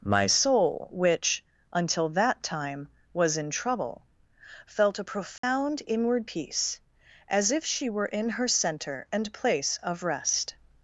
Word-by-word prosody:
My 100 0 +3
soul, 255 - +4
which, 180 -3 +2 0.3
until 170 -2 +1
that 205 +10 +2
time 145 -2 -6 0.2
was 165 -2 +2
in 150 -1 -5
trouble, 250 +11 -3 0.6
felt 205 -2 +2
a 205 - -5
profound 255 - -3
inward 230 +1 0
peace, 225 - -2 0.5
as 200 +3 +3
if 315 +3 0
she 270 -5 0
were 210 -2 -3
in 215 +3 -1
her 245 +3 -1
center 155 - 0
and 210 +1 -2
place 235 - +1
of 175 0 -4
rest. 155 - 0
200 Hz, 140 wpm, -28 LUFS, 160-235 Hz, 0.6 s, soul